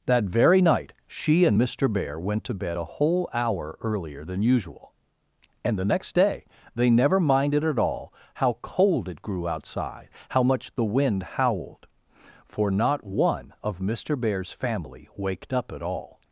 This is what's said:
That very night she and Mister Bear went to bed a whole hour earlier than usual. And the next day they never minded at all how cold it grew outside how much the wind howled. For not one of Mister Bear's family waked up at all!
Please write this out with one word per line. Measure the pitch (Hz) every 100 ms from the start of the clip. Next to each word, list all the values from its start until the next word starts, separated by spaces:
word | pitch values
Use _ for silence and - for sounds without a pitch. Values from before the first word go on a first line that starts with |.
| -
That | 123
very | 101 110 139 190
night | 175 110 71 - _
she | - - 165
and | 170 104
Mister | 127 - 131
Bear | 98 71 78
went | 92 107 -
to |
bed | 98 92 87
a | 82 -
whole | 151 180 175
hour | 120 120 95 78 -
earlier | 113 104 80 71
than | 78 92
usual. | 110 127 85 - - _ _ _ _ _ _ _
And | - 98
the | 98
next | 180 -
day | 175 190 65 _ _ - 117
they | 123
never | 117 139 190
minded | 160 135 143 147
at | 160 127
all | 87 62 - _ - -
how | 127 117
cold | - - 202 151 90
it | 82
grew | - 92 85
outside | 80 - 98 73 113 - - -
how | 131
much | 123 131 - -
the |
wind | 110 117 139 98
howled. | 90 - 127 98 71 - - _ _ _ - - _
For | - 104
not | 98 123 143
one | 101 98 170 101 - -
of | 107 87
Mister | 95 117 - 143
Bear's | 117 98 92
family | - 127 107 76 65 - -
waked | 98 95 -
up | 123 -
at | 73
all! | 85 95 - - _